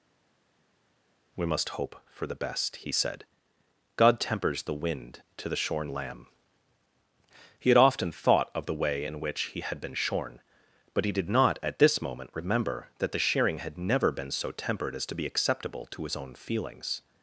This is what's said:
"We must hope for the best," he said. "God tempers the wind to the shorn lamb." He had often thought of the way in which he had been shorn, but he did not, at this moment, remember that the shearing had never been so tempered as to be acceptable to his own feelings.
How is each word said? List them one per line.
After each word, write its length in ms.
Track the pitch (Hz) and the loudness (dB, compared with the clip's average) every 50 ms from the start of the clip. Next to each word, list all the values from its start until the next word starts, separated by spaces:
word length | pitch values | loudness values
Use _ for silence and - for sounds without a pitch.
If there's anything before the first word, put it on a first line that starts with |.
| _ _ _ _ _ _ _ _ _ _ _ _ _ _ _ _ _ _ _ _ _ _ _ _ _ _ _ | _ _ _ _ _ _ _ _ _ _ _ _ _ _ _ _ _ _ _ _ _ _ _ _ _ _ _
"We 100 | 92 87 | -2 0
must 240 | 82 80 - - - | 0 0 0 -2 -4
hope 300 | - - 69 - - - _ | -4 -6 -6 -6 -8 -20 _
for 220 | _ - - 80 | _ -8 -8 -6
the 80 | 71 69 | -6 -4
best," 400 | - - 64 - - - - - | -6 -6 -6 -4 -6 -6 -6 -8
he 160 | - - 73 | -10 -8 -4
said. 340 | 67 - - 55 50 - - _ _ _ _ _ _ _ _ _ _ _ _ _ _ | -2 -2 -2 -2 -4 -8 -14 _ _ _ _ _ _ _ _ _ _ _ _ _ _
"God 240 | - 113 120 120 117 | 6 6 6 6 4
tempers 420 | - - 110 98 - 82 73 - | -2 -2 -2 0 0 0 0 -2
the 120 | - - 78 | -4 -4 -4
wind 500 | 73 80 82 80 67 60 64 - - - _ _ | -2 -2 -2 -2 -4 -8 -12 -16 -20 -20 _ _
to 120 | - - 82 | -10 -6 -4
the 60 | 80 | -4
shorn 320 | - - - 82 78 76 | -2 -2 -2 -2 -2 -2
lamb." 400 | 73 69 71 69 65 62 - - _ _ _ _ _ _ _ _ _ _ _ _ _ _ _ _ _ _ _ _ _ - - - - - _ | -2 -4 -6 -6 -6 -10 -12 -16 _ _ _ _ _ _ _ _ _ _ _ _ _ _ _ _ _ _ _ _ _ -20 -20 -20 -20 -20 _
He 120 | - 123 | 4 6
had 80 | 120 123 | 8 8
often 340 | 131 135 - - 104 85 | 8 8 6 2 -4 -4
thought 380 | 80 - - 127 113 80 - - _ | -4 0 4 4 6 6 4 0 _
of 120 | - 78 | -6 -4
the 80 | 82 82 | -4 -2
way 320 | 76 78 76 71 69 73 | 0 0 0 0 -2 -4
in 160 | 73 78 76 | -4 -6 -4
which 240 | 76 76 73 - - - - | -4 -4 -4 -4 -6 -6 -6
he 80 | 87 | -8
had 180 | - - - 73 | -6 -6 -8 -6
been 140 | - 69 65 | -8 -8 -6
shorn, 480 | - - - 104 90 69 60 60 - _ _ _ _ _ _ _ _ _ _ _ | -4 -4 -2 -2 -2 -4 -4 -10 -18 _ _ _ _ _ _ _ _ _ _ _
but 100 | 101 95 | 2 2
he 60 | 104 | 2
did 180 | 92 98 85 87 | 2 0 0 4
not, 300 | 107 127 135 101 80 - | 4 6 6 6 4 0
at 160 | - 76 - | -4 -6 6
this 240 | - 143 151 - - | 6 6 6 6 2
moment, 300 | 82 69 62 64 65 - - | -2 -4 -4 -6 -10 -8 -8
remember 560 | 80 82 92 104 120 107 73 62 60 - - _ | -6 0 2 2 2 2 0 -2 -4 -8 -14 _
that 140 | _ 98 - | _ -4 -2
the 80 | - 85 | 0 0
shearing 400 | - - - 139 123 101 80 71 | 0 0 2 2 2 2 0 -2
had 180 | - 80 76 | -6 -8 -6
never 340 | 90 90 92 120 135 117 85 | -4 0 0 2 4 2 2
been 200 | 67 67 67 67 | 2 0 -6 -6
so 200 | - - - 69 | -6 -4 -6 -6
tempered 440 | - - - - 110 95 78 67 64 | -6 -6 -4 -4 -2 -2 -4 -6 -4
as 100 | 67 - | -6 -6
to 100 | - - | -6 -4
be 120 | 82 76 | -4 -4
acceptable 580 | 69 _ - - - 131 - - - - 62 - - | -2 _ 0 0 0 0 0 -4 -8 -6 -8 -10 -10
to 140 | - - 78 | -6 -6 -6
his 120 | 76 - | -4 -4
own 160 | 78 69 65 62 | -6 -8 -10 -12
feelings. 680 | - - - 113 110 87 62 57 - - - - - _ _ _ _ | -16 -6 -4 -2 -2 -2 -4 -8 -10 -8 -8 -8 -8 _ _ _ _